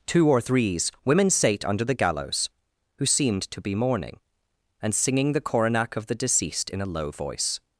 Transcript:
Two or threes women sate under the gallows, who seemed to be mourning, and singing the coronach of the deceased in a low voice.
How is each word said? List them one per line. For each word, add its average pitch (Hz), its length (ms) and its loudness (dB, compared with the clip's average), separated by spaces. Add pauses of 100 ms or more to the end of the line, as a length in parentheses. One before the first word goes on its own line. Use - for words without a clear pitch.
Two 165 240 4
or 127 120 4
threes 113 520 0 (140)
women 190 260 4
sate 110 340 2
under 104 200 -2
the 131 100 0
gallows, 78 540 -2 (500)
who 143 60 0
seemed 110 460 2
to - 100 -12
be 98 140 -4
mourning, 110 440 -2 (640)
and 107 140 -2
singing 135 380 2
the 147 80 0
coronach 113 560 0
of 110 100 -6
the 120 80 -2
deceased - 560 -2
in 95 140 -6
a 98 40 -2
low 80 240 -4
voice. - 500 -6 (200)